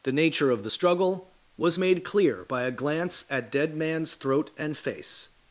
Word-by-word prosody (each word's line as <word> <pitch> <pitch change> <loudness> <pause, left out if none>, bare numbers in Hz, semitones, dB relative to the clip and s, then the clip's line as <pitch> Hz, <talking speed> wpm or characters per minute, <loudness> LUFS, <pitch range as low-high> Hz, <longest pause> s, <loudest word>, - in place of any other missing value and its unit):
The 135 - -1
nature 150 -1 +3
of 120 -5 0
the 110 - -2
struggle 185 - +2 0.3
was 170 +2 +3
made 185 -1 +2
clear 205 +3 +2
by 125 -2 -2
a 130 - -1
glance 155 +7 0
at 130 -4 -3
dead 155 +2 0
man's 160 0 -1
throat 135 +3 -1
and 150 -2 -4
face. - - -3
155 Hz, 185 wpm, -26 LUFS, 135-175 Hz, 0.3 s, nature